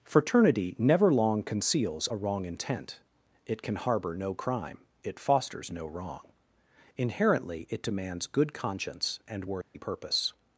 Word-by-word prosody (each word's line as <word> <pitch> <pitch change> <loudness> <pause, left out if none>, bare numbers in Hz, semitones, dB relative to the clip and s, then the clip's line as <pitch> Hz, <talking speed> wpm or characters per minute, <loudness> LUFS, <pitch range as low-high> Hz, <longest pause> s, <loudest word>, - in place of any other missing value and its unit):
Fraternity 150 - +5
never 160 - +6
long 110 -3 +3
conceals 100 -7 0
a 115 - -3
wrong 100 -2 -3
intent; 85 0 -6 0.4
it - - -4
can - - -3
harbor 85 - -1
no 95 0 -3
crime; 125 +4 -5 0.2
it - - -8
fosters 140 -7 +1
no 85 -2 -7
wrong. 85 -2 -9 0.8
Inherently 120 - +1
it - - -6
demands 95 -5 -4
good 150 +2 +1
conscience 80 -10 -3
and 100 -4 -8
worthy 95 -1 -8
purpose. - - -1
100 Hz, 135 wpm, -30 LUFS, 90-130 Hz, 0.8 s, never